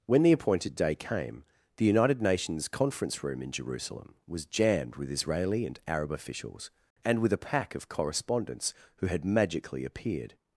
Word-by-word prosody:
When 135 +6 +7
the 170 - +10
appointed 160 - +3
day - - +1
came, - - -5 0.3
the - - +1
United 115 +4 +6
Nations 90 -6 +1
conference 135 0 -1
room 65 -2 -4
in 65 +1 -8
Jerusalem 65 -1 -6
was 85 -3 -7
jammed 95 - +2
with 70 0 -7
Israeli 90 - 0
and - - -9
Arab 75 -2 -2
officials, 75 - -8 0.3
and 115 0 +3
with 115 -2 +4
a - - +2
pack - - -2
of - - -8
correspondents 105 +10 -1 0.2
who 95 - -1
had 90 0 -2
magically 90 -10 +1
appeared. 65 - -6
90 Hz, 165 wpm, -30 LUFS, 75-110 Hz, 0.3 s, the